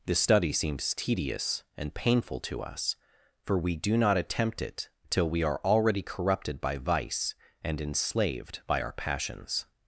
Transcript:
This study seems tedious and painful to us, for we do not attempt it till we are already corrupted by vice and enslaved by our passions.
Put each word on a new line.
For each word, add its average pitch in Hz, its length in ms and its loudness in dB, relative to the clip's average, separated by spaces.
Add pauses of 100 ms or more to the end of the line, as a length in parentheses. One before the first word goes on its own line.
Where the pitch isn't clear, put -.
This 90 140 2
study 95 320 6
seems 73 420 -2
tedious - 680 -2 (140)
and 73 160 -6
painful 120 480 2
to - 200 -6
us, - 340 -6 (480)
for 101 140 2
we 87 180 2
do 104 220 2
not 104 200 4
attempt 113 440 -2
it - 280 -8 (200)
till 85 200 2
we 82 140 2
are 76 200 0
already 107 380 4
corrupted 90 580 0
by 69 180 -2
vice 71 580 -2 (280)
and 78 160 -2
enslaved 73 880 -2
by 71 160 0
our 57 120 -4
passions. - 760 -4 (200)